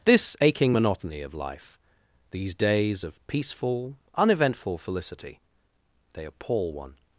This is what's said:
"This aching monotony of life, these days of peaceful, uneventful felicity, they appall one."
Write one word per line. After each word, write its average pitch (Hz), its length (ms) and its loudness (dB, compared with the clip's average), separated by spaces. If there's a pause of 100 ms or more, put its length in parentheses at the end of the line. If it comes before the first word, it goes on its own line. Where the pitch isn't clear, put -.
"This - 360 6
aching 143 380 4
monotony 92 480 0
of 69 100 -12
life, 71 460 -12 (520)
these 92 240 -6
days 104 520 2
of - 240 -14
peaceful, 127 680 -6 (220)
uneventful 151 600 2
felicity, - 640 -10 (720)
they 78 100 -10
appall 90 480 -6
one." 69 220 -14 (240)